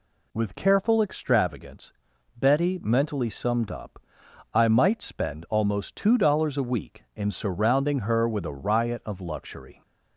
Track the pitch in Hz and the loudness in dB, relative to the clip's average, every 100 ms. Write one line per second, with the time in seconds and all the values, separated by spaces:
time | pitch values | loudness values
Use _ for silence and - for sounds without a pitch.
0 | _ _ _ 107 113 - 196 196 - 226 | _ _ _ -4 -4 -2 2 2 2 0
1 | 208 - - 117 90 76 73 67 - _ | 0 -4 2 4 4 -2 -14 -16 -20 _
2 | _ _ _ - 139 147 175 185 107 120 | _ _ _ 0 2 4 2 -2 0 2
3 | 147 143 117 - 120 120 110 - 120 - | 2 -2 -4 -2 -2 0 -2 -4 -10 -18
4 | _ _ - - - 113 117 113 165 226 | _ _ -20 -20 -2 2 4 6 4 0
5 | - - 80 78 - 107 104 101 - - | -8 -4 -4 -4 -2 0 0 -2 -4 -2
6 | 208 240 165 151 156 139 123 123 131 - | 0 2 2 2 0 -2 -2 -2 -4 -16
7 | _ - 101 - 101 90 107 135 139 143 | _ -4 -2 -2 -4 0 2 2 0 -2
8 | 104 113 117 107 82 69 87 110 120 120 | 0 0 0 -2 -4 -4 0 0 0 -4
9 | - 95 90 76 - - 65 - _ _ | -6 -6 -6 -6 -8 -14 -14 -18 _ _
10 | _ | _